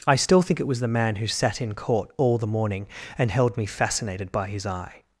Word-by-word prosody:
"I 140 Hz, -, +8 dB
still 185 Hz, +8 st, +6 dB
think 180 Hz, -1 st, 0 dB
it -, -, -2 dB
was 135 Hz, -3 st, -1 dB
the 125 Hz, -, -1 dB
man 115 Hz, -2 st, +1 dB
who 110 Hz, +2 st, -4 dB
sat 125 Hz, +6 st, 0 dB
in 110 Hz, -4 st, -4 dB
court 110 Hz, -3 st, -1 dB
all 125 Hz, -5 st, +4 dB
the 115 Hz, -1 st, -3 dB
morning 105 Hz, -2 st, -2 dB, 0.3 s
and 125 Hz, -3 st, +2 dB
held 125 Hz, -1 st, +2 dB
me 110 Hz, -, -1 dB
fascinated 100 Hz, -1 st, -2 dB
by 95 Hz, 0 st, -2 dB
his 100 Hz, 0 st, -7 dB
eye." 90 Hz, -3 st, -7 dB
115 Hz, 240 wpm, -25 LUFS, 100-125 Hz, 0.3 s, I